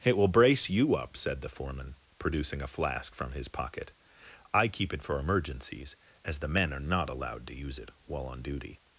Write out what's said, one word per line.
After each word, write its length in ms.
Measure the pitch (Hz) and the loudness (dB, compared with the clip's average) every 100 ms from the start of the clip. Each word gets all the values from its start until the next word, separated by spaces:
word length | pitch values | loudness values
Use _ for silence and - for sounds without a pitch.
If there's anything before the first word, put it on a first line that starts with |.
It 140 | 127 101 | 4 6
will 100 | 101 | 6
brace 420 | 107 123 139 - | 8 8 8 4
you 260 | 98 302 | 4 4
up," 200 | 80 60 | 2 0
said 260 | - - 67 | -2 -2 -2
the 80 | - | -8
foreman, 460 | - 67 67 65 67 _ _ | -6 -6 -6 -8 -14 _ _
producing 440 | 85 76 73 69 | -2 0 -2 -4
a 60 | 67 | -6
flask 480 | - 76 62 - | -2 -2 -2 -8
from 200 | - 64 | -8 -6
his 140 | 71 - | -4 -6
pocket. 440 | - 67 - - - _ - - - - | -4 -6 -8 -12 -16 _ -20 -20 -20 0
"I 140 | 104 110 | 2 4
keep 260 | - 92 | 2 -2
it 80 | 71 | -2
for 180 | - 71 | -2 -2
emergencies, 760 | 71 98 73 65 - - 67 - - - | 2 2 2 -6 -8 -8 -10 -12 -18 -12
as 160 | - 73 | -6 -4
the 80 | 73 | 0
men 240 | 90 85 | 0 0
are 60 | 69 | -2
not 300 | 71 90 71 | -2 0 0
allowed 360 | 64 62 57 60 | -4 -6 -8 -12
to 100 | 64 | -10
use 200 | 71 71 | -8 -8
it 140 | - - - | -12 -20 -10
while 200 | 73 65 | -8 -6
on 160 | 64 | -8
duty." 380 | 65 71 - - _ | -6 -8 -8 -16 _